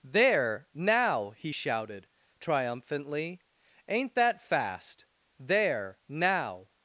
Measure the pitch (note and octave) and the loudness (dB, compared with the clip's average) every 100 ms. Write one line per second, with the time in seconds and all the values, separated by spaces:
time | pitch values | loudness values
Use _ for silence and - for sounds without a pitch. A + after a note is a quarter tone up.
0 | C3+ F3 C4 F3+ A#2 G#2+ _ D3 F#3+ A#3 | 2 4 6 6 2 -2 _ -2 2 2
1 | A#3+ C3+ G2+ G#2+ D#3 C#3+ D3 A2+ A2 G2+ | 2 0 -4 -8 -8 -4 -2 -2 -4 -12
2 | - _ _ _ - C#3+ B2 A#2+ - D3 | -16 _ _ _ -2 0 0 -4 -6 -6
3 | C#3+ D3 E3 F3+ _ _ _ _ - A3 | -4 -6 -6 -10 _ _ _ _ -4 -2
4 | C4+ - A#3+ - - D#3 G#2+ F#2 - - | 0 2 2 2 0 0 0 -6 -10 -12
5 | - _ _ _ C3 G3+ G3 A#2+ G2 F#2+ | -16 _ _ _ 0 2 2 0 -4 -12
6 | - D3+ F3+ F#3 A#2+ F#2 F#2+ _ | -12 -2 0 0 -2 -8 -16 _